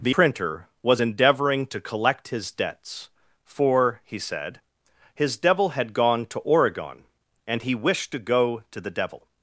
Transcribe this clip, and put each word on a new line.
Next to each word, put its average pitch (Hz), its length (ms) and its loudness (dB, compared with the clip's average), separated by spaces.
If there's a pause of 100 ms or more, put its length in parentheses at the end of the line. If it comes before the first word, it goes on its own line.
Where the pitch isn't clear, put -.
The 123 120 2
printer 95 560 0 (140)
was 120 200 4
endeavoring 131 680 2
to 110 120 -10
collect 113 500 -2
his 113 200 -6
debts - 600 -8 (360)
for 127 580 2
he - 140 -12
said 82 440 -10 (520)
his 139 240 -2
devil 185 320 2
had 127 240 -6
gone 117 340 2
to - 120 -8
Oregon, 90 640 0 (420)
and 117 160 -4
he 123 140 -2
wished 131 380 -2
to 139 60 -8
go 120 520 0
to 107 100 -12
the 95 80 -8
devil. 90 380 -6 (160)